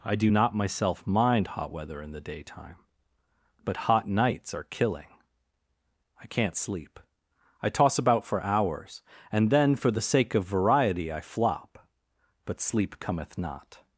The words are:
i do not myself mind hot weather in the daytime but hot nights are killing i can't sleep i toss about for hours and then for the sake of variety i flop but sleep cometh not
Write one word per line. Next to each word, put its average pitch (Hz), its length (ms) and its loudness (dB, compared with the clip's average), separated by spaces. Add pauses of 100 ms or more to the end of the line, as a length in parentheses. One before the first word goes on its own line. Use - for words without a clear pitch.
i 107 120 2
do 107 160 4
not 107 260 4
myself 101 500 -2
mind 110 420 2
hot - 240 -8
weather 76 300 -10
in 76 100 -12
the 76 100 -10
daytime 76 540 -14 (880)
but 101 120 -2
hot 113 320 2
nights 107 460 0
are 76 100 -8
killing 90 440 -4 (1120)
i - 60 -18
can't 107 300 -2
sleep 87 440 -8 (640)
i 110 60 -2
toss 139 300 2
about 120 260 2
for 98 160 -2
hours 101 600 -2 (300)
and 107 180 4
then 143 260 4
for 123 160 2
the 107 80 -2
sake - 340 2
of 98 120 2
variety 95 680 2
i 78 80 -6
flop - 680 -4 (560)
but - 160 -8
sleep - 400 -2
cometh 82 360 -6
not 76 440 -8 (160)